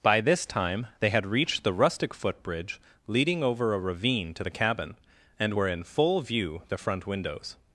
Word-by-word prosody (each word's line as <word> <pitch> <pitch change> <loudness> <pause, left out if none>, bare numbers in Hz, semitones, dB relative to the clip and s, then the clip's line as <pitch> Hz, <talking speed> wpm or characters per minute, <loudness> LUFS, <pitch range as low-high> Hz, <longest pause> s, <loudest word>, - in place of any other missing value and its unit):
By 105 0 +7
this 175 +11 +3
time 100 +3 -2
they 110 - +4
had 110 -3 +2
reached 120 - +2
the 95 - +2
rustic - - +2
footbridge 85 +2 -5 0.3
leading 140 +8 +2
over 120 -3 +1
a 100 - 0
ravine 95 0 -1
to - - -7
the - - -5
Cabin, - - -1 0.4
and 105 -1 +1
were 100 -2 +1
in 85 -1 -4
full 160 - +2
view 95 - -3
the - - -4
front 95 0 -4
windows. 100 -2 -6
105 Hz, 185 wpm, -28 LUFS, 95-120 Hz, 0.4 s, By